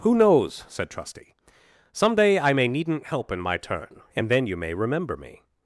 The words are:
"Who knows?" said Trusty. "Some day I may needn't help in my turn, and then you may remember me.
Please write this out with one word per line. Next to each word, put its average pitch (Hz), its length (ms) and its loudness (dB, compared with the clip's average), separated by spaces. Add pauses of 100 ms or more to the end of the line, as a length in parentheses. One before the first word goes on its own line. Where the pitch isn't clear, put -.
"Who 233 140 2
knows?" 185 520 4
said - 220 -8
Trusty. - 460 -14 (580)
"Some 220 220 0
day 208 240 4
I 143 140 2
may 131 140 2
needn't 156 380 -4
help 131 260 -6
in 90 80 -4
my 90 180 -2
turn, - 440 -10 (140)
and 113 140 -2
then 127 180 2
you 90 100 -4
may 82 160 -6
remember 117 420 -4
me. 67 260 -20 (240)